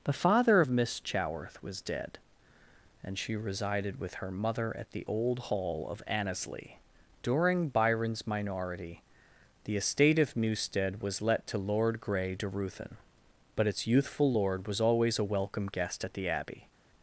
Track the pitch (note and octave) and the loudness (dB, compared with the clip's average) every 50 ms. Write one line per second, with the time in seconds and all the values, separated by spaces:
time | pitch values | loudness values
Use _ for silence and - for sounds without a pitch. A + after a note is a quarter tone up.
0 | _ - C3+ - - F3 G3+ A#3+ B3 A#3+ G#3+ F#3+ D#3+ B2+ B2+ B2 A#2+ - - - | _ -2 -2 4 4 6 6 6 6 8 6 6 6 6 4 2 2 0 -2 -8
1 | - - - G2 F2+ D#2 D#2+ D#2 D#2+ - - - - G#2 F#2+ - - - E2 C2 | -8 -4 -2 -2 -2 -2 -4 -6 -8 -10 -14 -12 -10 -10 -10 -8 -6 -4 -4 -4
2 | - - - - _ _ _ _ _ _ - - - - - - _ - _ _ | -6 -8 -12 -18 _ _ _ _ _ _ -20 -20 -20 -20 -20 -20 _ -20 _ _
3 | - - F#2+ - - - A2 G#2 A2+ G#2+ G2 G2 A2 G2+ G2+ G2+ G2+ G2+ - - | -10 -8 -6 -6 -4 -4 -4 -4 -4 -4 -4 -4 -2 0 0 0 -2 -2 -4 -4
4 | F#2 F2 - - G2 F#2+ F#2 F#2+ G#2 A2+ A2+ A#2 A2+ A2+ - - - _ - G#2 | -8 -8 -6 -8 -6 -6 -4 -2 -2 0 0 0 -2 -4 -4 -6 -10 _ -8 -8
5 | - - G#2+ A2 A#2 B2 B2 B2 A#2+ - - G2 F#2 F2 E2 D#2 - - E2+ - | -4 -2 -2 0 0 0 -2 -2 -2 -2 -2 -2 0 -2 -2 -4 -4 -6 -8 -8
6 | - - G#2+ G#2+ G2+ G2 F2+ - - - - - - - - - _ _ _ _ | -6 -4 -2 -2 -2 -2 -4 -6 -6 -8 -8 -10 -12 -14 -20 -20 _ _ _ _
7 | - _ _ _ - A#2+ B2 D3+ E3+ F3+ F3+ F3+ E3+ C#3+ B2 A2+ A2 A2+ A2+ A2+ | -20 _ _ _ -2 0 0 2 2 2 2 2 0 2 2 4 4 4 4 2
8 | A2+ A2+ A2+ A2 - A2 G#2+ G#2 G2+ G2+ F#2+ F#2 F#2 F2+ F2+ F2 F2+ E2+ F2 - | 0 -2 -2 -4 -4 -4 -4 -2 -2 -2 -2 -4 -4 -4 -6 -6 -8 -10 -12 -14
9 | _ _ - - _ _ - _ - _ _ _ _ - G#2+ G2+ - - - - | _ _ -20 -20 _ _ -20 _ -20 _ _ _ _ -2 -2 0 0 -2 4 6
10 | C#3+ D3+ D#3 D#3+ D3+ - - A#2+ A2 A2 A2 - - - - G2+ F#2+ F#2+ F#2 - | 6 6 6 4 2 2 2 0 0 0 0 -2 -4 -2 0 0 0 0 -2 -2
11 | - G2+ F#2+ - G#2+ A2 A2+ - - - - G#2 F#2+ G2+ G#2 G#2+ A2+ A2+ A2+ A2+ | -4 -4 -4 0 0 0 0 0 0 -4 -4 -2 -2 0 0 2 2 0 0 -2
12 | - - G2+ F#2 F#2 F#2+ F#2+ F#2+ - G2 F#2+ G2+ G2 F#2+ - - - - - - | -4 -2 -2 0 -2 -2 -4 -4 -4 -4 -2 -2 -4 -4 -6 -8 -12 -12 -12 -16
13 | - - _ - _ - _ _ - _ _ - G#2+ G#2 G2 - - A2+ A#2 C3+ | -20 -20 _ -20 _ -20 _ _ -20 _ _ 2 2 2 2 0 0 4 4 4
14 | C#3 - - - D3 C#3 B2 A2 G2 F#2+ F#2+ F#2+ G2 G#2+ G2+ - A2+ A2+ A#2 A#2 | 4 2 0 2 2 4 4 2 2 2 0 -2 -2 -4 0 2 4 4 4 4
15 | A#2 A#2 A2 - G#2 G2 G#2 G2 G2 - - G#2 G2+ F#2+ - F#2 F2+ F2+ - - | 4 2 2 0 0 0 0 0 0 -2 -2 -4 -4 -2 -2 -2 -2 -2 -2 -6
16 | - F#2 - G2 F#2+ F2 E2 D2 D2+ - - - - - _ _ _ _ _ _ | -6 -6 -4 -4 -2 -2 -2 -2 -4 -6 -12 -14 -16 -20 _ _ _ _ _ _